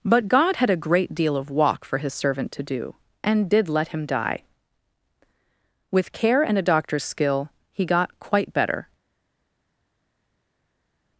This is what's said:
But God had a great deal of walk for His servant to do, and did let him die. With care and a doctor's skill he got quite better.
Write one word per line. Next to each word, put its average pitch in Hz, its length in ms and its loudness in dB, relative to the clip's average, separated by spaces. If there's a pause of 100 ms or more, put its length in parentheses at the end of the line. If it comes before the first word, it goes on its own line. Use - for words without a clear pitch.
But 226 240 2
God 302 300 4
had 240 120 2
a 196 60 4
great 165 380 0
deal 156 220 0
of 139 140 -4
walk 143 360 2
for 131 140 -4
His 139 140 -4
servant 139 400 -2
to 143 100 -8
do, 131 320 -6 (280)
and 214 280 0
did 208 180 4
let 156 220 -2
him 156 160 -6
die. 117 380 -4 (1500)
With 185 200 0
care 233 320 2
and 208 140 0
a 185 40 0
doctor's 156 420 0
skill 143 460 -2 (220)
he 190 140 -4
got 175 340 0
quite - 340 -2
better. - 360 -2 (2250)